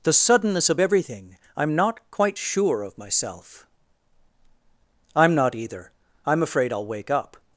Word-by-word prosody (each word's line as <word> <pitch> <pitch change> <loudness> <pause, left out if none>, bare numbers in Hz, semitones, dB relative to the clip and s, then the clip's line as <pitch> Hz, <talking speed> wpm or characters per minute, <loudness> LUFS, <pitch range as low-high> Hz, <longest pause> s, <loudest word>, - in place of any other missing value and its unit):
The 160 - +2
suddenness 210 -5 +5
of 165 +2 +1
everything 130 - -1 0.2
I'm 150 +1 -1
not 215 +6 +1
quite 205 -1 -1
sure 195 - -1
of 100 - -12
myself" 100 -1 -4 1.5
"I'm 165 +2 +5
not 130 -5 +2
either. 115 0 -11 0.3
I'm 155 +3 +1
afraid 125 -5 -1
I'll 105 -3 -5
wake 105 -2 -10
up." - - -3
155 Hz, 145 wpm, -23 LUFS, -, 1.5 s, suddenness